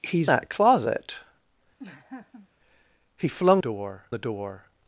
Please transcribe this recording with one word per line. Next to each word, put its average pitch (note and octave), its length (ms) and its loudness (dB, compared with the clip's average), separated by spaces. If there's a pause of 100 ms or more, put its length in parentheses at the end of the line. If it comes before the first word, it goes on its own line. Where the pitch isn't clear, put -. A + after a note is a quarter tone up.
He's E3 280 0
that - 220 2
closet." G3+ 680 2 (2000)
He D#3+ 100 -4
flung F3+ 360 4
door G2+ 520 -6
the A#2+ 80 -8
door. G2+ 480 -8 (240)